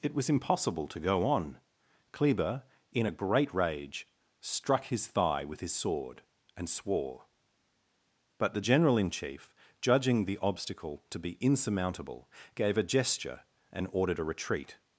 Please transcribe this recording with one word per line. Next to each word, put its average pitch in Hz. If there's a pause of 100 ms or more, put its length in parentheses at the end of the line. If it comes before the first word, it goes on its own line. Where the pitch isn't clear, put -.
It 143
was 135
impossible 117
to -
go 92
on. 90 (520)
Kleber, 123 (280)
in 117
a 98
great 107
rage, 78 (320)
struck -
his 113
thigh 78
with 73
his 85
sword 71 (340)
and 90
swore. 71 (1120)
But 104
the 104
General 127
in 95
Chief, - (280)
judging 123
the 98
obstacle 90
to 87
be 87
insurmountable, 92 (260)
gave 104
a 104
gesture 85 (300)
and 92
ordered 90
a 82
retreat. 78 (220)